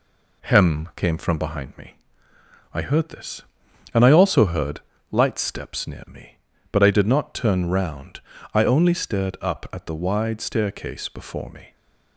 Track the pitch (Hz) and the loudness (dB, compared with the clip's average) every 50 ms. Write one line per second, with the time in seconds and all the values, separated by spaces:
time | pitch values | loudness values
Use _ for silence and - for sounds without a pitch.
0 | _ _ _ _ _ _ _ _ - - 127 107 92 85 76 76 78 - _ - | _ _ _ _ _ _ _ _ -4 2 4 6 6 4 2 0 -6 -10 _ -2
1 | - 87 82 78 - - 82 76 80 76 76 76 67 71 - - - - _ _ | -2 -2 -2 -2 -2 -2 -2 -2 -2 -6 -6 -8 -10 -10 -14 -18 -20 -20 _ _
2 | _ _ _ _ _ _ _ _ _ _ - _ _ _ - 82 80 - 139 160 | _ _ _ _ _ _ _ _ _ _ -20 _ _ _ -6 -6 -2 0 0 -2
3 | 160 - - - - - - - - _ _ _ _ _ _ _ _ - - 117 | -2 -2 -10 -16 -14 -14 -14 -14 -16 _ _ _ _ _ _ _ _ -2 4 6
4 | 117 127 151 170 196 190 - 143 110 87 85 82 71 71 76 - _ _ _ _ | 6 8 8 8 6 6 6 4 4 4 2 -2 -2 -2 -6 -10 _ _ _ _
5 | _ _ - 110 135 135 - - - - - - - - - - - - 139 - | _ _ 0 0 0 0 -2 -6 -8 -8 -8 -10 -12 -10 -10 -10 -8 -8 -10 -12
6 | - - - - - - _ _ _ _ _ _ _ _ - 101 101 101 95 107 | -14 -16 -18 -20 -20 -20 _ _ _ _ _ _ _ _ 2 4 4 6 6 4
7 | 95 104 127 151 - - _ - - 110 95 92 90 85 92 95 95 82 76 69 | 2 4 2 0 0 -4 _ -2 0 0 0 2 0 0 -2 -2 -2 -4 -8 -10
8 | 67 64 - - _ _ - - - - - 107 110 107 127 151 175 175 175 - | -14 -16 -18 -20 _ _ -20 -20 -20 -4 -2 0 2 2 2 4 4 2 2 0
9 | - _ - 98 95 95 - - - 92 80 - - - - 90 _ - 80 78 | -4 _ -2 -2 -2 -2 -4 -4 -6 -6 -6 -6 -8 -12 -12 -10 _ -8 -6 -4
10 | 87 90 101 104 113 113 113 110 - - - 113 107 101 - - - 65 65 67 | -2 -2 -2 -2 -2 -4 -6 -6 -8 -4 -2 -2 -2 -2 -4 -8 -10 -10 -10 -10
11 | - - _ - - - - 76 71 58 57 62 - - _ _ _ _ _ _ | -12 -12 _ -12 -14 -8 -8 -8 -8 -8 -12 -16 -20 -20 _ _ _ _ _ _
12 | _ _ _ | _ _ _